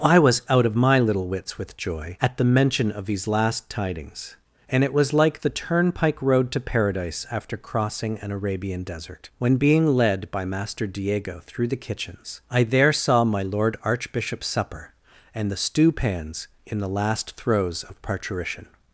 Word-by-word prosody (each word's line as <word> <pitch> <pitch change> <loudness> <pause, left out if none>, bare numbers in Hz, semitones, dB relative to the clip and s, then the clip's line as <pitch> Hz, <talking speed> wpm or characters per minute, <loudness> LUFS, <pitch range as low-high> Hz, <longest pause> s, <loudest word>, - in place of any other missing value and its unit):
I 165 +3 +8
was 125 -7 +6
out 125 -2 +6
of 115 -2 0
my 130 +3 +6
little 105 -7 +2
wits 95 -1 -6
with - - -10
joy 85 +1 -7
at 125 0 0
the 125 - +2
mention 130 -2 +4
of 105 -2 -9
these 100 -1 -3
last 110 +1 0
tidings; 90 -7 -7 0.3
and 130 0 +3
it 140 0 +1
was 145 0 +3
like 155 0 +3
the 150 - +1
turnpike 170 -1 0
road 130 -1 +3
to 140 - -1
paradise 95 - -2
after - - -6
crossing 110 0 -4
an 100 -1 -7
Arabian 95 -2 -5
desert, 85 -4 -12
when 125 +1 +3
being 150 +4 +5
led 115 -8 +2
by 95 -2 -4
master 100 +4 -4
Diego 100 -1 -4
through 120 0 -3
the - - -2
kitchens, - - -9
I 125 0 +4
there 135 +6 +5
saw 120 -5 +4
my 100 -3 0
lord 105 +3 -1
archbishop's 110 +2 -3
supper, - - -5 0.4
and 105 -2 -3
the 95 - -5
stew 160 +2 +4
pans 85 - -5 0.2
in 105 - -5
the 100 - -4
last 105 +3 -2
throes 95 -7 -1
of - - -20
parturition. - - -6
110 Hz, 175 wpm, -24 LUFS, 100-130 Hz, 0.4 s, I